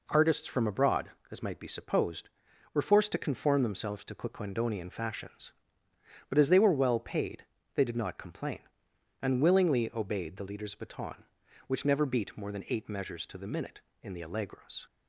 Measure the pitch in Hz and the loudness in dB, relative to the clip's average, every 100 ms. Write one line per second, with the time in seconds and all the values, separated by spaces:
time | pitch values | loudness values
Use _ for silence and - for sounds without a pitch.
0 | - 151 156 151 - 131 110 101 135 85 | 4 4 6 2 0 0 0 2 2 2
1 | - - _ 110 104 92 85 - - 190 | -2 -16 _ -8 -6 -6 -8 -8 0 0
2 | 95 82 - _ _ _ _ 151 - 208 | 0 -4 -14 _ _ _ _ -4 4 4
3 | - 165 - 131 147 143 120 98 107 104 | 4 -2 -2 0 2 4 2 0 -4 -6
4 | - 104 120 - 101 98 117 101 87 - | -10 -8 -8 -6 -6 -2 -2 -2 -6 -6
5 | 113 110 - - - _ _ _ _ _ | -6 -6 -12 -14 -18 _ _ _ _ _
6 | _ - _ 143 143 185 214 139 131 117 | _ -20 _ 4 6 6 6 4 2 2
7 | - 165 104 - - _ _ - 123 117 | 0 -4 -4 -8 -18 _ _ 0 0 0
8 | 101 - 90 - 143 - _ _ _ _ | -4 -6 -14 -8 -8 -8 _ _ _ _
9 | _ _ 127 127 156 190 180 127 113 117 | _ _ 0 4 4 6 4 2 0 -2
10 | 98 101 82 98 98 104 104 - - - | -2 -2 -4 -8 -8 -6 -8 -8 -12 -8
11 | 95 - - _ _ - - 131 147 139 | -8 -10 -20 _ _ -20 -4 0 2 2
12 | 143 123 98 - 101 101 - 117 - 101 | 2 0 -2 -6 -6 -6 -4 -4 -2 -6
13 | 95 85 - 95 98 160 127 - _ _ | -6 -8 -10 -8 -6 -6 -6 -12 _ _
14 | 104 90 82 104 98 - - - - _ | -10 -8 -4 -4 -4 -8 -10 -10 -10 _